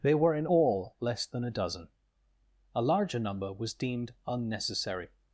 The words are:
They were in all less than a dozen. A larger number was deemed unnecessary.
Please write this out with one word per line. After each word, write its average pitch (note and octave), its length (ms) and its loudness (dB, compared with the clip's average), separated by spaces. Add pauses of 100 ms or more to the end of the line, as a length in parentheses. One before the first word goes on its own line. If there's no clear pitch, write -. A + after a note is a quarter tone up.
They C#3+ 120 4
were D#3 220 4
in D3+ 120 -2
all B2+ 540 4
less A#2+ 260 -2
than A#2+ 180 -6
a A#2+ 60 -2
dozen. F2+ 380 -4 (880)
A A#2 80 0
larger D#3+ 380 2
number G2 320 -4
was A2 220 -6
deemed B2 400 -4 (120)
unnecessary. A2 800 -4 (260)